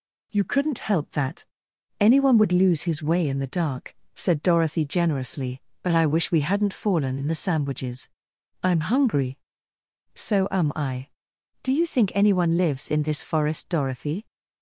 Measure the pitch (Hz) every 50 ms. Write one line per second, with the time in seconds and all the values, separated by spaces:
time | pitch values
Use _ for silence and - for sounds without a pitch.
0 | _ _ _ _ _ _ - 202 196 - - 269 285 311 247 - - - 208 160
1 | - _ - 151 135 131 - - - _ _ _ _ _ _ _ _ _ _ _
2 | 202 220 254 277 269 269 247 214 214 160 180 180 190 185 170 - - 170 160 -
3 | 151 151 170 180 170 139 135 135 139 131 - 180 170 151 131 - _ - _ -
4 | - _ _ - - - 165 147 - 185 170 165 165 151 - 165 151 143 - 175
5 | 170 165 147 135 131 - - 143 131 127 127 - _ - - _ - 180 170 165
6 | 160 147 151 165 - - 180 156 143 156 196 202 208 202 - - - 214 190 160
7 | 139 131 131 139 139 147 165 - - 196 165 156 143 135 131 - 131 123 123 -
8 | - _ _ _ _ _ _ _ _ _ _ _ - 185 180 165 156 165 226 277
9 | 285 233 - 143 135 127 135 _ _ _ _ _ _ _ _ _ _ _ _ _
10 | _ _ _ - - - 214 196 190 - - 190 165 147 - - 147 135 127 127
11 | 135 _ _ _ _ _ _ _ _ _ _ _ - 262 269 302 339 - - 262
12 | 214 185 - 202 202 208 196 180 175 165 165 170 180 160 139 135 - - 156 151
13 | 147 151 151 - - - - 156 151 151 156 - - _ - 156 139 135 127 -
14 | - 147 156 202 - _ _ _ _ _ _ _